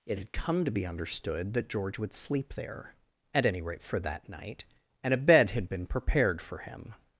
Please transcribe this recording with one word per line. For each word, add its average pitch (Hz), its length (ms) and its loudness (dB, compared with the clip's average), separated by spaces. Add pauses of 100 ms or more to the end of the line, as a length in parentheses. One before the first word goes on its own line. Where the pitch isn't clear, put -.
It 104 100 -2
had 98 140 -10
come 170 340 0
to 143 60 0
be 98 140 -2
understood 85 680 -2
that 120 160 -2
George 98 300 -4
would 107 140 -4
sleep - 420 2
there, - 400 -10 (400)
at 143 100 4
any 92 160 2
rate 82 220 -6
for - 180 -2
that 85 300 -8
night, 95 340 -12 (400)
and 131 80 2
a 127 60 2
bed 147 320 8
had 104 180 -2
been 90 180 -4
prepared 101 540 2
for - 180 -12
him. - 360 -14 (240)